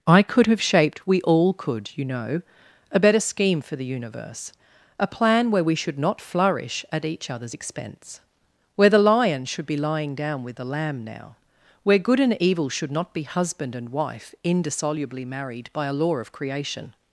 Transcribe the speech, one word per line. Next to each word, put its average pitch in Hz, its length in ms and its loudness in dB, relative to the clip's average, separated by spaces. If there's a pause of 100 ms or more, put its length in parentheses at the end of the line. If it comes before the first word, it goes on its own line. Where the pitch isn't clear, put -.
I 180 160 8
could 233 240 4
have 220 140 2
shaped - 440 2
(we 190 160 4
all 170 320 4
could, 113 420 -6
you 139 100 -4
know) 127 360 -4 (500)
a 302 80 2
better 214 200 6
scheme 190 420 0
for - 140 -10
the 131 100 -8
universe, 120 640 -10 (480)
a 202 60 2
plan 226 460 2
where 190 120 4
we 160 120 2
should 143 240 -6
not 165 200 0
flourish 175 720 -2
at 156 140 -4
each 160 240 -6
other's 120 240 -8
expense, - 680 -14 (560)
where 202 120 8
the 214 80 6
lion 208 460 4
should 139 240 -8
be 151 80 -2
lying 151 400 -2
down 147 300 -6
with 123 100 -10
the 127 100 -10
lamb 143 380 -6
now, 110 320 -14 (480)
where 202 160 6
good 247 220 4
and 247 200 2
evil 170 280 2
should 139 240 -6
not 160 200 -4
be 160 100 -6
husband 151 520 -4
and 120 140 -10
wife, 123 440 -6 (120)
indissolubly 151 800 -2
married 127 480 -10
by 147 120 -2
a 139 80 -2
law 156 220 0
of 117 160 -6
creation. 135 640 -8 (180)